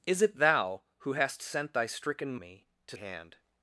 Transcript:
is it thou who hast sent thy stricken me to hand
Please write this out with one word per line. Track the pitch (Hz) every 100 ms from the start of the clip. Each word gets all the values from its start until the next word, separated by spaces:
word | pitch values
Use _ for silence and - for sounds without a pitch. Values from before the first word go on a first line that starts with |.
| -
is | 180
it | 214 131
thou | 151 151 92 95 _ _
who | 139
hast | 135 135 -
sent | - 151 147
thy | 127
stricken | 117 - - 147 139
me | 123 87 95 _ _ -
to |
hand | - 101 87 82 - _ _